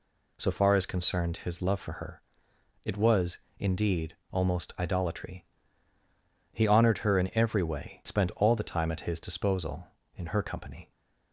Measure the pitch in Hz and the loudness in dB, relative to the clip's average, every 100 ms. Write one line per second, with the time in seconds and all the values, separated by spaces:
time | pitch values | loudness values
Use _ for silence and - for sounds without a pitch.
0 | _ _ _ _ 101 - 98 101 - 92 | _ _ _ _ -4 2 4 4 2 0
1 | - 90 85 - - 85 92 98 - - | 0 0 -2 -2 -6 -2 -2 -2 -4 -8
2 | 80 - _ _ _ _ _ _ - 101 | -10 -12 _ _ _ _ _ _ -8 0
3 | 113 104 87 - _ _ 101 92 107 87 | 4 4 2 -4 _ _ -2 2 2 0
4 | 80 - _ - 92 87 - - 90 92 | -2 -10 _ 0 0 0 -4 -6 -2 0
5 | 90 - - 90 _ _ _ _ _ _ | -2 -4 -12 -14 _ _ _ _ _ _
6 | _ _ _ _ _ - 107 107 117 104 | _ _ _ _ _ 0 4 6 6 4
7 | 107 95 92 113 113 107 82 73 - - | 2 2 2 0 2 0 -2 -4 -8 -10
8 | - - 90 - 107 117 - 87 82 82 | -4 0 0 2 2 2 -2 -2 -2 -2
9 | - 82 - - 101 92 80 76 - _ | -4 -6 -6 -2 -2 -2 -4 -8 -14 _
10 | _ - 85 107 - - - 78 - _ | _ -10 -2 -2 -2 -8 -10 -14 -18 _
11 | _ _ _ | _ _ _